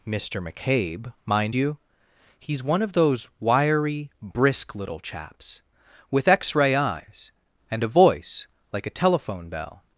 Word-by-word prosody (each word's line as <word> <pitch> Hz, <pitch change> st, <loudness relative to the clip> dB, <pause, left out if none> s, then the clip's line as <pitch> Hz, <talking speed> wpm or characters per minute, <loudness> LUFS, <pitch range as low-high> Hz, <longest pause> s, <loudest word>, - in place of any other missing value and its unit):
"Mister 105 Hz, -2 st, -4 dB
McCabe," 115 Hz, +3 st, -3 dB
mind 105 Hz, +2 st, +1 dB
you. 140 Hz, +4 st, -1 dB, 0.6 s
He's 145 Hz, -4 st, -6 dB
one 155 Hz, +8 st, +1 dB
of 220 Hz, -3 st, -2 dB
those 150 Hz, -9 st, +2 dB
wiry, 150 Hz, +5 st, +2 dB
brisk 125 Hz, +6 st, +1 dB
little 100 Hz, -2 st, -9 dB
chaps, -, -, -11 dB, 0.5 s
with 135 Hz, +6 st, +2 dB
x 185 Hz, -3 st, +5 dB
ray 140 Hz, -2 st, +5 dB
eyes, 135 Hz, -7 st, -3 dB, 0.4 s
and 115 Hz, +1 st, -4 dB
a 115 Hz, 0 st, -2 dB
voice 420 Hz, -, +5 dB, 0.2 s
like -, -, -6 dB
a -, -, -8 dB
telephone 130 Hz, -, 0 dB
bell. -, -, -10 dB
135 Hz, 140 wpm, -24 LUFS, 110-150 Hz, 0.6 s, x